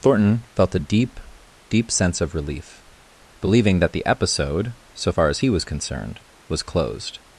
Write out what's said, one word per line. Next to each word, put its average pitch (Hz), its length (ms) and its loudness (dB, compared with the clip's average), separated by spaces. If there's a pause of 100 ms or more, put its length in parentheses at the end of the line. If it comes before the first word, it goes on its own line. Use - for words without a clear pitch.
Thornton 113 540 4
felt 95 180 2
a 92 60 0
deep 107 400 0 (500)
deep 113 220 0
sense 90 300 0
of 78 120 -2
relief, 73 520 -8 (560)
believing 101 400 4
that 85 120 2
the - 120 -4
episode, 98 680 -2 (200)
so - 180 -2
far 82 200 2
as 73 100 -2
he 135 120 0
was 92 140 0
concerned, 64 560 -8 (300)
was 80 140 -4
closed. - 560 -4 (200)